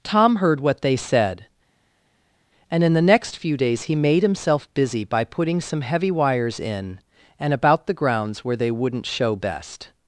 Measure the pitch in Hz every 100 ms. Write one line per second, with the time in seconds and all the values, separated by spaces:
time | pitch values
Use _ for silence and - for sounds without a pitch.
0 | - 214 226 226 185 147 143 131 - 131
1 | - 127 101 90 - _ _ _ _ _
2 | _ _ _ _ _ _ _ 165 170 165
3 | 175 226 - - 165 143 127 120 - 156
4 | 147 165 202 190 - 147 - - 131 117
5 | 104 117 117 - 165 175 - 156 123 165
6 | 190 165 143 127 117 113 107 101 95 92
7 | _ _ _ _ 147 139 147 156 - 180
8 | 143 113 107 104 123 120 120 117 127 120
9 | - - 120 101 98 78 - - - _